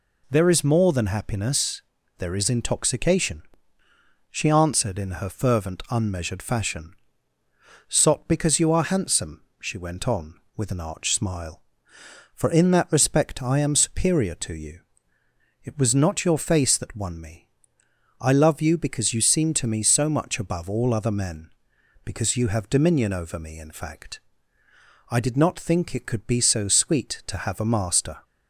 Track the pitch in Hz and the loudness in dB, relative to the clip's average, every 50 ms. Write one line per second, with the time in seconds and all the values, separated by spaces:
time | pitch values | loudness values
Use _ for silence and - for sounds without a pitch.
0 | _ _ _ _ _ _ 131 151 170 180 175 - - 143 147 170 185 185 151 127 | _ _ _ _ _ _ 2 4 6 6 4 4 4 4 4 6 6 6 4 2
1 | 110 92 92 107 - - 104 98 101 123 143 - - - - - _ _ _ _ | 0 0 -2 -4 -4 -4 -4 -2 -2 -2 -2 -2 -2 -4 -6 -10 _ _ _ _
2 | _ _ _ _ 92 87 90 101 95 - 123 120 - - 117 - - - - 120 | _ _ _ _ -6 -4 -2 -2 0 0 0 0 0 -2 -4 -2 -2 -4 -2 0
3 | - 160 185 185 - - 78 76 - - - _ _ _ _ _ _ _ _ _ | 2 2 2 2 0 -4 -6 -10 -14 -20 -20 _ _ _ _ _ _ _ _ _
4 | _ _ _ _ _ _ - - - 151 151 156 156 156 131 - - 104 92 101 | _ _ _ _ _ _ -8 -2 2 4 6 6 4 4 2 -2 -2 -2 -4 -6
5 | 98 95 90 - 101 92 - - - 127 120 110 92 98 92 - - - 123 117 | -6 -6 -6 -6 -8 -8 -6 -2 2 2 2 2 0 -4 -10 -10 -6 -2 -2 0
6 | 113 104 95 90 85 - - 90 - - 123 113 104 - - - 80 80 - _ | 0 0 -2 -4 -6 -6 -8 -10 -6 -4 -4 -4 -2 -4 -6 -8 -12 -14 -20 _
7 | _ _ _ _ _ _ _ _ _ _ _ _ _ _ - - _ _ - - | _ _ _ _ _ _ _ _ _ _ _ _ _ _ -20 -20 _ _ 0 4
8 | - 156 151 - _ - 165 - - 165 - - 165 156 160 151 143 - 190 190 | 4 4 4 2 _ -2 -2 0 2 0 2 2 2 2 4 2 2 0 -2 -2
9 | 185 - - - 98 78 73 - _ _ _ _ - - - 95 87 87 90 90 | 0 0 -2 -2 -2 -4 -12 -16 _ _ _ _ -10 -10 -10 -8 -10 -10 -8 -4
10 | - 131 117 90 78 76 85 _ _ _ _ - 107 - 98 90 82 80 78 - | -2 -2 -2 -2 -4 -10 -18 _ _ _ _ -8 -6 -6 -6 -8 -8 -10 -10 -8
11 | - - - - 107 92 90 85 85 80 78 _ _ _ _ _ _ _ - - | -4 -4 -2 -2 -2 -4 -6 -8 -10 -12 -14 _ _ _ _ _ _ _ -20 -20
12 | - - - - - _ _ - - - 165 165 175 185 180 175 - - - 147 | -20 -20 -20 -20 -20 _ _ -2 -2 4 4 6 6 6 4 4 2 2 2 2
13 | - - - 156 135 - - - 127 123 135 143 147 147 147 - - - - - | 2 4 2 0 0 0 -6 -8 -2 0 0 2 2 2 2 0 0 0 0 0
14 | - 185 180 160 110 87 78 - - - 85 80 76 73 80 85 _ _ _ _ | 2 2 2 2 0 0 -4 -8 -10 -10 -8 -10 -10 -12 -14 -16 _ _ _ _
15 | _ _ _ _ _ _ _ _ _ _ _ _ _ - - - 135 117 123 139 | _ _ _ _ _ _ _ _ _ _ _ _ _ -14 -2 0 0 2 4 4
16 | 143 180 - - - 180 160 139 - - 170 156 131 - - - - - - 104 | 4 4 2 0 0 0 0 0 0 2 2 2 4 2 0 -2 -2 -10 -8 -8
17 | 101 90 85 82 80 78 82 85 _ _ _ _ _ _ _ _ _ _ _ _ | -8 -8 -8 -10 -14 -16 -20 -20 _ _ _ _ _ _ _ _ _ _ _ _
18 | _ _ _ _ 117 127 135 139 151 160 - - 156 156 170 160 - 135 - - | _ _ _ _ 0 2 4 6 6 4 4 2 2 2 2 2 -2 -6 -4 -4
19 | 110 - - 113 - - - 160 156 160 151 - - 113 110 110 107 - - - | -4 -2 -2 0 2 2 2 2 0 0 0 -2 -2 -2 -2 0 2 2 2 2
20 | 147 156 151 127 - - - - 98 - 95 85 85 95 104 113 120 127 117 107 | 2 0 0 -2 -4 -4 -6 -8 -6 -6 -6 -8 -6 -4 -2 0 0 0 0 0
21 | 98 113 101 101 98 90 82 78 80 - _ _ _ _ _ _ _ _ _ _ | 0 -2 -2 -2 -4 -4 -6 -10 -14 -20 _ _ _ _ _ _ _ _ _ _
22 | _ - - - 117 - - 123 123 110 101 113 104 _ - 135 151 175 175 143 | _ -12 -8 -4 -4 -2 0 0 0 0 0 -2 -2 _ 2 4 4 4 4 2
23 | 117 101 98 90 85 82 - 82 80 78 78 80 78 78 - - - 76 71 _ | 0 0 -2 -4 -6 -8 -10 -10 -10 -12 -14 -16 -16 -16 -12 -12 -12 -12 -12 _
24 | - - - - _ _ _ _ _ _ _ _ _ _ _ _ _ _ _ _ | -18 -18 -18 -18 _ _ _ _ _ _ _ _ _ _ _ _ _ _ _ _
25 | _ _ 120 123 110 123 117 131 156 180 - - - - 170 175 175 - - 127 | _ _ -2 -2 -2 0 2 2 2 2 2 -4 -2 0 0 0 0 -2 -6 -10
26 | _ - - 110 - - 123 120 117 - - 113 101 101 - - - _ 170 135 | _ -6 -6 -6 -2 -2 0 2 2 0 0 0 0 0 0 0 2 _ 0 -2
27 | - _ - - - - - 82 - 104 92 - 110 113 117 110 92 87 - - | -2 _ -12 -12 -10 -10 -8 -6 -6 -6 -4 -2 0 0 0 0 0 0 -2 -2
28 | - - 78 - _ _ _ _ _ | -2 -4 -14 -14 _ _ _ _ _